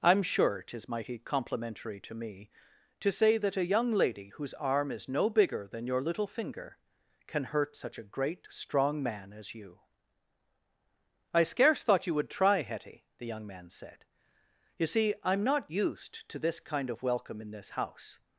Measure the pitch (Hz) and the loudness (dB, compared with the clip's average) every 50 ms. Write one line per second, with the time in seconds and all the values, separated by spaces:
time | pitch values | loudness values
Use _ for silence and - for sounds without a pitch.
0 | - 170 190 202 185 - - - 170 120 101 95 - - - 113 - - 117 117 | 8 6 6 6 4 0 2 4 4 4 2 -2 -8 -8 -8 -8 -6 -4 -4 -4
1 | 110 - 123 117 _ - 151 135 120 - 135 117 113 117 107 - - 117 101 101 | -4 -6 -8 -8 _ -2 -2 -2 0 0 -4 -4 -2 -6 -6 -6 -8 -8 -8 -8
2 | - - 113 113 117 110 98 95 101 - _ - - _ _ _ _ _ _ _ | -10 -10 -8 -8 -8 -8 -10 -12 -16 -18 _ -20 -20 _ _ _ _ _ _ _
3 | - 202 185 - 220 220 226 220 190 196 - 190 180 170 190 220 247 247 226 202 | 0 0 4 6 6 6 6 4 0 0 0 0 0 2 2 2 2 4 4 4
4 | 170 127 107 104 98 101 - - 147 135 - - 156 135 135 143 143 143 123 107 | 4 4 2 -4 -12 -14 -8 -8 -6 -6 -6 -4 -2 0 2 2 0 0 -4 -6
5 | - - 131 143 185 226 202 220 196 - 127 107 101 98 - 117 117 123 127 127 | -6 -4 0 2 0 4 6 4 4 4 2 -6 -6 -6 -8 -6 -2 0 0 0
6 | 135 165 170 - 208 196 - - 214 180 - - 87 - - _ _ _ _ _ | 0 0 -2 -2 -4 -4 -4 -6 -6 -6 -6 -8 -10 -12 -14 _ _ _ _ _
7 | _ _ _ _ _ - - 151 135 - - 151 147 - - - - 120 - - | _ _ _ _ _ -4 -4 -4 -2 0 0 0 0 0 -4 -8 -8 -8 -8 -10
8 | 107 101 - 135 135 147 180 180 - - - - - _ - 139 139 143 151 151 | -14 -10 -4 -2 -2 -2 -2 -6 -12 -10 -8 -8 -6 _ 2 2 2 2 0 0
9 | 139 123 107 101 95 98 104 107 104 - - 113 104 92 87 _ _ _ _ _ | -2 -2 -4 -4 -10 -14 -14 -10 -10 -10 -10 -10 -14 -14 -16 _ _ _ _ _
10 | _ _ _ _ _ _ _ _ _ _ _ _ _ _ _ _ _ _ _ _ | _ _ _ _ _ _ _ _ _ _ _ _ _ _ _ _ _ _ _ _
11 | _ _ _ _ _ _ - 170 165 - - - 254 302 294 - - - 202 175 | _ _ _ _ _ _ 2 4 4 4 4 6 6 6 6 4 4 4 4 4
12 | - 180 156 151 143 - - - 190 196 202 180 120 95 113 101 - 104 - - | 4 0 0 0 0 -2 0 2 4 4 4 2 0 -4 -6 -8 -8 -12 -18 -18
13 | _ _ _ _ 123 117 110 110 107 101 95 92 90 90 - - - 85 - _ | _ _ _ _ -6 -6 -6 -6 -6 -10 -10 -12 -10 -6 -6 -6 -6 -8 -16 _
14 | - _ _ _ _ _ _ _ _ _ _ _ _ _ _ _ 180 - - 226 | -20 _ _ _ _ _ _ _ _ _ _ _ _ _ _ _ 0 2 4 4
15 | 220 214 196 - - 180 190 202 202 247 294 285 214 - 151 196 208 160 107 - | 4 2 0 0 0 0 0 2 2 2 0 0 -2 -2 -2 0 0 0 0 -4
16 | - - - - - - - 139 151 165 156 - _ - 151 143 135 123 117 - | -12 -14 -14 -16 -12 -8 -6 0 0 0 0 -2 _ -4 -2 -2 -2 -2 -4 -2
17 | - 127 123 120 - - 110 107 110 107 104 104 98 - - 127 120 80 - - | 0 0 0 0 -2 -6 -10 -8 -8 -8 -8 -8 -8 -6 -4 -4 -4 -4 -6 -8
18 | - - - - _ _ _ | -8 -8 -8 -10 _ _ _